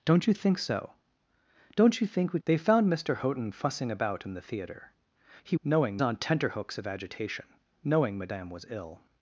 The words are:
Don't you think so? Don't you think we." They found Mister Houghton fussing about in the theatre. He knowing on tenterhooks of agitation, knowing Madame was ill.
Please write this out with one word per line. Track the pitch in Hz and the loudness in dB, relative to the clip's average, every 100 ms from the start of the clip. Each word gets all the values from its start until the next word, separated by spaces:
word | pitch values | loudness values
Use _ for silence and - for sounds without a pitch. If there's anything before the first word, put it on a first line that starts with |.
Don't | - 175 | 4 4
you | 226 | 4
think | 196 196 185 | 2 2 0
so? | - 101 - _ _ _ _ _ _ _ _ | -2 -4 -4 _ _ _ _ _ _ _ _
Don't | - 233 - | 6 6 6
you | 202 | -2
think | - 180 | 0 0
we." | 165 - | 0 2
They | 160 | 2
found | 160 226 202 | 4 4 4
Mister | 160 - 127 | 2 -2 -2
Houghton | 131 139 110 | -2 -2 -6
fussing | - 143 - 123 | -4 -4 -2 -6
about | 104 110 95 | -2 -4 -4
in | 98 | -8
the | 92 | -10
theatre. | - 110 87 - - _ _ _ _ - | -8 -8 -8 -12 -18 _ _ _ _ -20
He | - 170 | -4 -2
knowing | 143 156 123 98 | 2 2 2 0
on | 131 113 | -2 -2
tenterhooks | - 160 135 107 104 - | -2 0 0 -4 -8 -8
of | 101 | -8
agitation, | 98 92 - 107 - - _ _ _ | -8 -10 -8 -8 -8 -14 _ _ _
knowing | 143 156 123 98 | 0 2 2 -2
Madame | 92 98 87 | -8 -8 -10
was | 87 - | -14 -12
ill. | 110 82 82 _ _ | -12 -12 -16 _ _